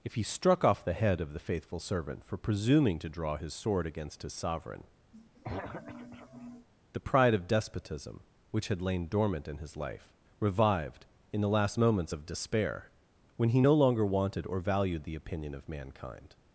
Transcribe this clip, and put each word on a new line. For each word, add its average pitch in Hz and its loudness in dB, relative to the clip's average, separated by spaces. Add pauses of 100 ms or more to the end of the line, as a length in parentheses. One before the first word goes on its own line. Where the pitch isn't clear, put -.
If - -8
he 113 0
struck - 2
off 107 4
the 85 -2
head 95 2
of 73 -6
the 78 -8
faithful 85 -4
servant 78 -4
for - -8
presuming 107 2
to 85 -6
draw 78 -4
his 76 -8
sword 95 -2
against 76 -8
his 69 -10
sovereign, 67 -6 (2000)
the - -6
pride 127 6
of 90 -2
despotism, 78 -4 (280)
which 110 -2
had 90 -2
lain 92 0
dormant 101 0
in 73 -8
his 73 -12
life, 67 -10 (260)
revived 98 2 (260)
in 104 -2
the 101 2
last 104 2
moments 110 2
of 78 -8
despair, 82 -4 (460)
when 113 4
he 127 6
no 139 8
longer 123 4
wanted 95 0
or 95 -2
valued 92 0
the 78 -8
opinion 76 -8
of 69 -12
mankind. 67 -12 (180)